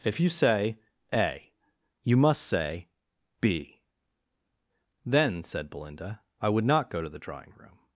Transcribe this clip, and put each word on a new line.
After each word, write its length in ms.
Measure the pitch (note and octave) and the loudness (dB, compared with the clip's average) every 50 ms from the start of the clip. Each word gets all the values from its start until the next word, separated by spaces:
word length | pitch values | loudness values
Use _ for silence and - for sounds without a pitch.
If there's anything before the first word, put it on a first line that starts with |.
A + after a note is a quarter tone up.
| - | -2
If 160 | A2 G#2 - | -2 0 2
you 100 | E3+ F3+ | 0 0
say 500 | - - D3+ B2 A2 G2+ G#2 A2+ A2 _ _ _ _ _ _ _ - | 2 2 4 4 4 2 0 -2 -4 _ _ _ _ _ _ _ 0
a 400 | A#2 G2 D#2+ C2+ - - _ _ _ _ _ _ _ _ _ _ _ | 0 0 0 -2 -8 -16 _ _ _ _ _ _ _ _ _ _ _
you 160 | _ A#2+ A#2+ | _ 2 4
must 240 | B2+ C#3+ D3+ D3 - | 6 6 4 4 2
say 460 | - - A2+ F2 D#2 D2 D#2+ F2 - _ _ _ _ _ _ _ _ _ _ _ | 0 0 0 0 -2 -2 -6 -8 -12 _ _ _ _ _ _ _ _ _ _ _
b." 440 | - A2 F2+ D#2+ C#2 - _ _ _ _ _ _ _ _ _ _ _ _ _ _ _ _ _ _ _ _ _ _ _ _ _ _ _ | 0 0 0 0 -4 -10 _ _ _ _ _ _ _ _ _ _ _ _ _ _ _ _ _ _ _ _ _ _ _ _ _ _ _
"Then," 380 | B2 B2+ D3 D#3 C3 F2+ E2+ E2 | 0 2 2 2 2 -2 -4 -8
said 260 | - - D#2+ D2+ D2 | -6 -6 -8 -8 -8
Belinda, 520 | - D2 D2 D2+ D2 D#2 E2 G2 A2 - _ _ _ _ | -12 -12 -12 -12 -12 -10 -10 -10 -10 -12 _ _ _ _
"I 80 | - G#2+ | 0 2
would 160 | G#2 A2 G#2+ | 2 2 2
not 240 | B2+ D3+ D#3 C3 - | 2 2 2 0 -2
go 120 | - E2+ | -6 -6
to 80 | E2 D2+ | -6 -6
the 100 | D#2 D#2 | -8 -12
drawing 340 | - - D2 C#2 - - - | -12 -12 -14 -14 -14 -18 -20
room." 260 | - - - - _ _ _ _ | -20 -20 -20 -20 _ _ _ _